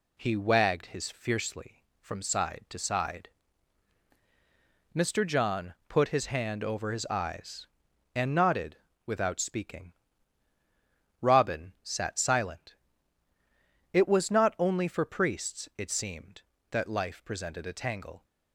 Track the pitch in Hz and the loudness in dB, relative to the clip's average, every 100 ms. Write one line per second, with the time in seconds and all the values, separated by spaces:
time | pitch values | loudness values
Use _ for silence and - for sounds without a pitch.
0 | _ _ 123 107 101 113 101 90 - 92 | _ _ -2 0 4 6 6 2 -6 -10
1 | - - - 117 - - - _ _ _ | -10 -8 -2 -2 -2 -8 -16 _ _ _
2 | - 98 - 101 82 82 - 95 - 101 | -10 -8 -2 0 0 -4 -14 -8 -2 0
3 | 82 85 - _ _ _ _ _ _ _ | 0 -6 -16 _ _ _ _ _ _ _
4 | _ _ _ _ _ _ _ _ _ 151 | _ _ _ _ _ _ _ _ _ -2
5 | 175 - 196 143 113 95 90 - _ 147 | 0 0 2 2 2 0 -6 -16 _ 2
6 | 147 147 - 135 110 107 104 110 107 113 | 2 0 -2 -2 -2 -4 -4 -2 -2 -4
7 | - 104 85 87 - - - _ _ _ | -2 -2 -2 -6 -12 -16 -18 _ _ _
8 | _ 123 131 151 185 127 80 - _ _ | _ -2 0 4 4 2 -4 -12 _ _
9 | - 107 95 90 - 110 98 85 90 _ | -8 -2 -2 -2 -4 -4 -8 -14 -16 _
10 | _ _ _ _ _ _ _ _ _ _ | _ _ _ _ _ _ _ _ _ _
11 | _ _ 123 131 104 78 92 _ - - | _ _ 6 6 6 -2 -8 _ -8 -4
12 | 87 - - 127 98 80 - _ _ _ | -2 0 2 2 0 -8 -20 _ _ _
13 | _ _ _ _ _ _ _ _ _ 175 | _ _ _ _ _ _ _ _ _ 4
14 | 196 196 180 214 220 - 180 185 175 - | 6 4 4 4 4 2 0 2 0 -2
15 | 156 - 175 90 - - - - 98 - | -4 0 0 0 -8 -10 -14 -10 -4 -4
16 | 104 80 85 - _ _ _ 117 98 107 | -4 -10 -14 -20 _ _ _ -4 0 -2
17 | 92 - - 101 87 82 87 - 131 104 | -2 -6 -10 -6 -6 -6 -8 -6 -6 -6
18 | 80 85 _ _ _ | -10 -16 _ _ _